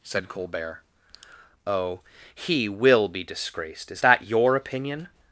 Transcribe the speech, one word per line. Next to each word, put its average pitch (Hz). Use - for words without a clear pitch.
said 95
Colbert. 85
"Oh! 92
he 139
will 107
be 90
disgraced. -
Is -
that 123
your 117
opinion?" 139